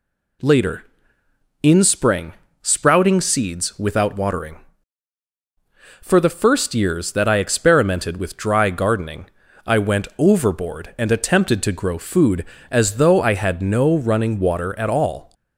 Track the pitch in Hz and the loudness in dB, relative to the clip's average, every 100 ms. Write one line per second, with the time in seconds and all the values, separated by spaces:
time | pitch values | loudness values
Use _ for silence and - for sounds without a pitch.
0 | _ _ _ _ 135 143 95 73 _ _ | _ _ _ _ 2 2 2 -6 _ _
1 | _ _ _ _ _ _ 147 175 196 - | _ _ _ _ _ _ 4 6 4 2
2 | 123 90 80 - _ _ - - 147 165 | 0 -2 -6 -18 _ _ -4 0 4 4
3 | 190 190 - - 98 85 - - 104 107 | 4 2 0 -2 -4 -6 -8 -4 -2 0
4 | 104 101 98 90 78 78 - _ _ _ | -2 -2 -4 -4 -10 -16 -20 _ _ _
5 | _ _ _ _ _ _ _ _ - - | _ _ _ _ _ _ _ _ -20 -20
6 | - 185 165 - 220 277 - 120 95 82 | 0 2 2 0 0 2 -2 -2 -2 -2
7 | - 101 107 107 95 - 165 165 101 90 | -4 -2 0 0 -2 0 2 2 2 -2
8 | 87 90 92 - 107 107 104 87 95 113 | -6 -8 -10 -8 -2 0 0 0 -2 -2
9 | 80 78 92 _ _ _ - 113 104 101 | -6 -14 -20 _ _ _ -2 0 2 -2
10 | - - 175 208 120 85 87 76 - - | -4 2 4 4 2 -2 -8 -10 -14 -6
11 | 110 110 - 185 190 107 107 87 95 85 | -2 -2 0 0 2 -2 -2 -4 -6 -6
12 | - 185 135 90 - - - 120 107 107 | -2 2 2 2 -6 -18 -4 0 0 2
13 | 156 185 117 101 101 87 95 113 147 165 | 4 4 2 0 -2 -2 -2 0 0 0
14 | 113 110 113 104 92 85 87 - 110 131 | 0 0 -2 0 0 0 -6 -6 -4 -2
15 | 127 - - _ _ | -2 -6 -16 _ _